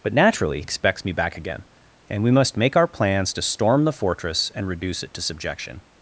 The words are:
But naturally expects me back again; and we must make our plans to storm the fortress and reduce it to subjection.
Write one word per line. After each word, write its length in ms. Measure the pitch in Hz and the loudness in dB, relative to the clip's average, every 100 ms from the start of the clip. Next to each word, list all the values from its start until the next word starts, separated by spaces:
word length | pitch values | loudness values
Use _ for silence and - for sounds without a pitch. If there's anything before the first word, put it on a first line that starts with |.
But 100 | - | 0
naturally 480 | 117 202 - 80 71 | 4 4 4 -2 -2
expects 440 | - - 98 - | -6 0 0 0
me 80 | 98 | -4
back 240 | 82 85 - | -2 -4 -4
again; 260 | 82 80 - _ _ _ _ | -10 -10 -14 _ _ _ _
and 120 | 104 | -2
we 80 | 113 | 4
must 260 | 131 127 107 | 4 4 2
make 200 | 127 170 | 2 4
our 120 | 165 | 2
plans 440 | - 101 98 95 | 2 2 2 0
to 80 | - | -4
storm 420 | - - 107 135 | -6 0 4 4
the 80 | 156 | 2
fortress 600 | 143 95 85 85 80 - | 0 -2 -2 -2 -4 -4
and 140 | - 95 | -6 -6
reduce 340 | 87 92 85 | -4 -4 -6
it 120 | - | -10
to 80 | - | -8
subjection. 580 | - 80 82 71 - 62 _ _ | -8 -6 -8 -8 -12 -14 _ _